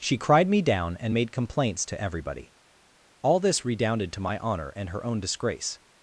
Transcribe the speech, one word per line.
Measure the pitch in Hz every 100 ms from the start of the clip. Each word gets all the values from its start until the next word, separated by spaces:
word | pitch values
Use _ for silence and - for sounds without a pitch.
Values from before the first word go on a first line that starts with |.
She | - 123
cried | - 151 185
me | 208
down, | 165 95 85 87
and | 113
made | 113 120
complaints | - 120 - 127 87 -
to | -
everybody. | 101 85 76 67 - _ _ _ _ _ _ _
All | 131 180
this | 196 -
redounded | 120 110 110 113 92
to | 101
my | 92 107
honor | 113 90 69 -
and | 95
her | 95
own | 120 113
disgrace. | 95 - 120 82 - - _ _